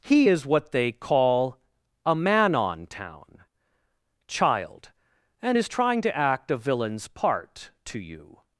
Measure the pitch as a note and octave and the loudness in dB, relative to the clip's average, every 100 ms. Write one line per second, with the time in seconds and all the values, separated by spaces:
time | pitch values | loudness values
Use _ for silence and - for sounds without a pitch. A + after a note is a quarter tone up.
0 | - D4 B3+ F3 C3+ D3+ - B2+ A#2+ - | 4 4 6 2 2 0 0 -2 -2 -4
1 | - C#3+ B2+ B2+ B2+ - _ _ _ _ | 0 2 4 2 0 -6 _ _ _ _
2 | D#3+ D#3+ F3+ G#3+ G#3 C#3 G2 E2 E2+ - | -2 0 2 2 2 2 -2 -6 -12 -14
3 | F#2 D2+ - - _ _ _ _ _ _ | -14 -16 -20 -20 _ _ _ _ _ _
4 | _ _ - - E3+ A2 F2 - - _ | _ _ -12 0 2 2 -4 -16 -20 _
5 | _ _ _ _ A#3+ A#3+ A3 - B3 A#3 | _ _ _ _ -2 -2 -2 -2 0 0
6 | A3 D3 C#3+ C3 - C3 B2+ B2 A2 G#2+ | -2 0 0 0 -2 -4 -2 -2 -2 -6
7 | - - F#3+ G2 - - - _ - A#2 | -12 -4 -2 -2 -6 -20 -20 _ -14 -12
8 | E2+ D#2+ D2 - _ | -12 -16 -18 -20 _